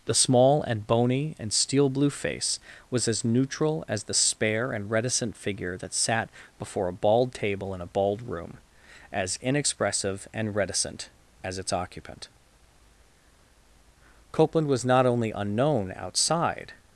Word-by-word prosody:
The 110 - -1
small 130 +5 +6
and 110 -3 -4
bony 125 +6 +1
and 110 -4 -7
steel 140 +6 +4
blue 140 +2 +1
face 135 - -2 0.3
was 125 -3 0
as 110 -4 0
neutral 135 +6 0
as 105 0 -4
the - - -9
spare 110 +4 +3
and 105 -3 -7
reticent 115 -1 0
figure 95 -2 -6
that - - -12
sat - - +1 0.3
before - - -4
a 90 - -5
bald 115 +7 +2
table 100 -2 -4
in 90 - -11
a 85 - -10
bald 100 +4 -1
room 120 - -10 0.6
as 95 0 -2
inexpressive 100 -7 0
and 110 -2 -5
reticent 100 -3 -2 0.3
as 95 0 -7
its 95 - -4
occupant. - - -8 2.0
Copeland 160 0 +2
was 130 -4 0
not 130 +1 +5
only 120 -3 +1
unknown 105 0 -1
outside - - 0
115 Hz, 140 wpm, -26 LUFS, 100-130 Hz, 2.0 s, small